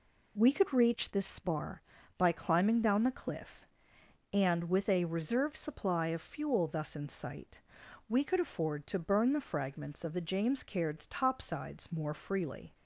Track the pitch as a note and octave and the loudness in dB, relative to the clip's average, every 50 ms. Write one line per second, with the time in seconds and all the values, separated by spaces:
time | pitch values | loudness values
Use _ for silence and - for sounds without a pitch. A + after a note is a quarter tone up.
0 | _ _ _ _ _ _ _ G#3 A3 B3+ C#4+ - F#4+ - - B3+ A#3+ A#3 A#3 - | _ _ _ _ _ _ _ 6 6 6 6 6 2 4 6 6 6 6 4 0
1 | - - - G3 F#3+ - - - - F3+ D#3+ D3+ D3 D#3+ F3 - _ _ - - | -4 -2 0 -2 -2 -2 -6 -4 -2 0 0 0 -2 -6 -8 -10 _ _ -20 -20
2 | - - _ - F3+ F3 E3+ - - - E3 F3 F#3+ G#3+ A3+ A#3 A3 A3 G3+ G#3 | -20 -20 _ 2 2 2 2 0 0 2 4 4 4 4 2 2 2 2 2 4
3 | A3+ C4 B3+ - - - - - - - - - - _ _ _ _ _ _ - | 2 0 -2 -2 -6 -6 -6 -6 -10 -14 -18 -20 -20 _ _ _ _ _ _ -20
4 | - - - _ _ _ - G3+ G3 F3+ E3+ E3+ E3+ E3 F3+ F#3+ G3+ - F#3+ F3+ | -20 -20 -20 _ _ _ 2 4 4 4 2 2 0 2 0 2 2 2 2 2
5 | F3 E3 E3 E3 D#3+ - A#3 B3 C#4 D4+ - - - - - - - F#3+ F3 E3+ | 2 0 -2 -2 -2 0 0 0 0 0 -2 -6 -8 -8 -8 -2 -2 0 0 2
6 | D#3+ E3 E3 D#3+ - - - - D4+ D4+ C4+ G3+ E3+ D3 C#3 D#3 D3+ - - D3+ | 0 0 -2 -4 -6 -10 -8 -6 -2 0 2 2 2 0 -2 -4 -4 -4 -6 -8
7 | D3 C#3 - - - C3 C#3+ C#3+ - _ - - _ _ - - - - - - | -8 -8 -8 -8 -8 -8 -8 -10 -14 _ -20 -20 _ _ -20 -20 -20 -20 -20 -20
8 | _ _ G#3+ B3+ D4 - F#4 F#4 E4+ - - - D#3+ D#3 D3+ D3 - - - F#3+ | _ _ 0 0 2 2 0 0 0 -2 -2 -2 -2 -2 -2 -4 -6 -4 -4 -4
9 | D#3+ - G3 G#3 A#3 B3+ C#4+ D4+ - - - D3 C#3 C#3 D3 E3 C#3+ C#3+ C#3+ - | 0 2 2 4 4 4 2 0 -2 -2 -4 -2 -2 -4 -6 -8 -8 -8 -8 -6
10 | - D#3+ D#3 F3+ E3+ D#3+ F#3+ G3 G#3 A#3+ C#4 - - - - F#3 E3+ D#3 D#3 D#3+ | -8 -4 -4 -4 -4 -2 -2 0 0 0 0 -2 -6 -6 -2 -2 -2 -2 -2 -6
11 | - - - - C4+ C4 C4 C4 - - E3 C#3 C#3 C#3+ D3 D#3 - - E3+ D#3 | -10 -12 -4 0 0 0 0 -2 -8 -8 -6 -6 -6 -8 -10 -12 -10 -8 -6 -4
12 | D3+ D3 D3+ - - - F#3+ G3 F3 C3+ - G#2 - D#3+ _ _ _ | -4 -4 -6 -6 -6 -4 -4 -2 -2 -4 -6 -10 -12 -16 _ _ _